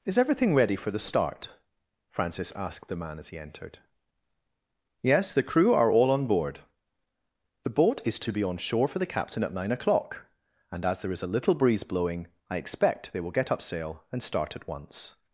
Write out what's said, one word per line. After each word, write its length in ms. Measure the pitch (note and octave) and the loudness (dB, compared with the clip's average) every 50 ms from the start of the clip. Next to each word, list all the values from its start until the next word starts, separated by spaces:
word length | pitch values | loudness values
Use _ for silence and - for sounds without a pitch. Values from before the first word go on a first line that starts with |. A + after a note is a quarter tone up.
| _ | _
"Is 140 | G#3 F#3 | 2 2
everything 380 | A#3+ B3+ C#4+ C4+ - B3+ G#3+ D#3 | 2 4 2 2 2 4 4 6
ready 200 | C3+ A#2+ G2+ G2+ | 4 4 4 2
for 140 | - - G#2+ | -2 -2 -4
the 100 | G2 G#2 | -2 0
start?" 500 | - - - B2 F2 C#2+ - - - - - _ _ _ _ _ _ _ _ _ _ _ | 0 2 2 2 0 0 -4 -10 -14 -16 -16 _ _ _ _ _ _ _ _ _ _ _
Francis 420 | - - F2+ E2+ E2 - F2+ - - | -4 -4 -2 -2 -2 -2 -2 -4 -4
asked 340 | G2+ G2 F2 - - - | -4 -6 -4 -4 -6 -6
the 80 | - F#2 | -8 -8
man 240 | E2+ E2+ D#2+ D#2 D#2+ | -8 -6 -8 -10 -10
as 80 | - | -10
he 100 | - - | -10 -10
entered. 420 | D#2+ D2+ C#2+ - - - - - - _ _ _ _ _ _ _ _ _ _ _ _ _ _ _ _ _ _ _ _ _ _ _ _ - | -10 -12 -14 -14 -14 -16 -16 -16 -20 _ _ _ _ _ _ _ _ _ _ _ _ _ _ _ _ _ _ _ _ _ _ _ _ 2
"Yes, 280 | B2+ C3+ F3 G3 - | 2 4 4 2 2
the 120 | - C#3 C3 | 0 0 -2
crew 320 | - - D#3+ F3+ A#3 A#3+ | 2 2 4 4 6 6
are 160 | - A#2+ A2 | 4 4 6
all 180 | F#2+ A2+ B2+ C3 | 6 6 6 6
on 160 | C3+ C#3 C#3 | 2 0 2
board. 360 | A#2 G#2 F2 D#2 C#2+ C#2+ - - _ _ _ _ _ _ _ _ _ _ _ _ _ _ _ _ _ _ _ | 2 2 2 2 -2 -6 -10 -20 _ _ _ _ _ _ _ _ _ _ _ _ _ _ _ _ _ _ _
The 140 | _ B2 A2 | _ -2 2
boat 260 | C#3+ D#3+ G#3+ A#3+ - - | 4 4 4 2 0 -2
is 140 | A#2 - - | -2 0 0
to 140 | - - G2 | -2 -2 0
be 100 | G#2 G2+ | -2 -2
on 140 | F#2 F2+ | -2 -2
shore 300 | F2 - - A#2+ A2+ B2+ | -4 -2 -2 0 0 0
for 100 | C#3+ - | 0 -2
the 160 | F#3 F#3 - - | -4 -6 -2 -2
captain 300 | G#2 - - - A#2 G#2+ | -4 -4 -2 -4 -4 -4
at 100 | D2+ F2 | -2 -2
nine 180 | F#2+ F#2 G#2 | -4 -2 -2
o'clock, 540 | B2 - - G#3 G3 - - - - - - _ _ _ _ _ _ _ _ _ | -4 0 2 2 2 2 0 -2 -14 -16 -16 _ _ _ _ _ _ _ _ _
and 140 | F2+ F2 F2 | -10 -4 -2
as 180 | F#2 F#2+ - - | -2 -2 -2 -4
there 80 | F#2+ | -6
is 100 | F#2 E2 | -4 -4
a 120 | G2 F2+ F#2+ | -4 -2 -2
little 200 | B2 - - E3+ | 0 2 2 2
breeze 300 | D3+ C3+ B2 A2+ G2+ - | 4 4 4 4 2 -2
blowing, 440 | - F2+ F2 F2 F2 E2+ F2 E2+ - _ _ _ _ | -2 -2 -2 0 0 -2 -6 -10 -12 _ _ _ _
I 80 | F#2+ | -6
expect 560 | F2 - - - - - F3+ - - - - - | -4 -2 -2 0 2 2 0 0 -2 -10 -8 -6
they 60 | F#2+ | -6
will 180 | E2+ F2 F2 | -6 -2 -2
get 140 | C3 C3 - | -2 0 0
up 100 | C#3 - | -2 -2
sail 440 | - - - E2 D#2+ D#2 D#2 - _ _ | -2 -4 -4 -4 -6 -6 -10 -12 _ _
and 140 | - B2 - | -6 -6 -4
start 320 | - - F2 D2+ - - | -2 -2 -2 -2 -4 -6
at 120 | - - | -12 -8
once." 480 | - D#2 C#2+ C#2+ - - - - - - _ _ _ | -10 -10 -10 -10 -6 -4 -4 -4 -6 -8 _ _ _